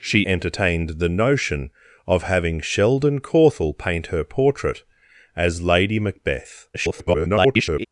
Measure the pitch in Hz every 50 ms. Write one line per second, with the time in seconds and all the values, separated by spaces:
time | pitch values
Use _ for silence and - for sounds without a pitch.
0 | - - - 107 92 95 95 85 - 87 - - 101 90 85 82 85 80 80 78
1 | 87 85 87 92 113 131 143 131 - - 78 71 67 - _ _ _ _ - _
2 | _ - 92 87 - - 92 90 85 85 82 78 71 - - - 101 113 135 139
3 | 143 147 143 135 - - - 165 160 147 - - 82 76 73 - - 92 87 85
4 | 80 - - 80 78 _ - - 131 143 139 - - 73 - - _ _ _ _
5 | _ _ _ - _ _ _ 82 87 87 85 85 87 87 87 90 95 101 110 107
6 | 104 101 - _ _ - 69 60 - - - - - _ - - - - - -
7 | - - 87 76 80 85 101 101 92 135 - - - - 78 71 98 _